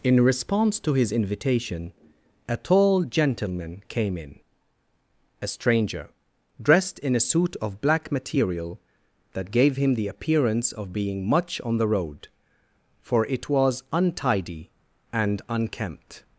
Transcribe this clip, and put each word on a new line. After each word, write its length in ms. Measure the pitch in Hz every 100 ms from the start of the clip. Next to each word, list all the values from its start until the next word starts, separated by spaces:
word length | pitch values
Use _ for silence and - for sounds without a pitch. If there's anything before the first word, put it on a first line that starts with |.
In 180 | 127 127
response 580 | 123 131 - 202 220 -
to 160 | -
his 160 | 135 113
invitation 800 | 113 98 101 139 123 - 85 85 _ - _ _ _ -
a 80 | 117
tall 460 | - 190 196 190
gentleman 800 | 143 160 147 117 98 90 82 90 -
came 300 | 120 104 87
in, 220 | 73 - _ _ _ _ _ _ _ _ _ _
a 40 | 101
stranger, 640 | - 123 117 104 85 73 _ _ _ _ -
dressed 380 | 117 175 185 -
in 160 | 139
a 40 | 123
suit 360 | - 165 180 -
of 200 | 107 101
black 300 | 143 160 -
material 720 | 139 - 143 101 85 82 - _ _ _ _ _
that 180 | 95 95
gave 260 | 117 143 135
him 160 | 139
the 140 | 120 101
appearance 640 | - - 156 123 110 117
of 240 | - 98
being 340 | 101 101 98 95
much 320 | 151 170 - 120
on 100 | 113
the 120 | 110
road, 400 | 104 82 76 - _ _ _ _ _ _ _
for 240 | - 117 113
it 240 | 127 -
was 340 | 139 135 120 _
untidy 760 | 165 180 180 139 104 87 80 85 _ _ _ _
and 300 | 117 104 101 -
unkempt. 760 | 117 113 - 101 80 _ - _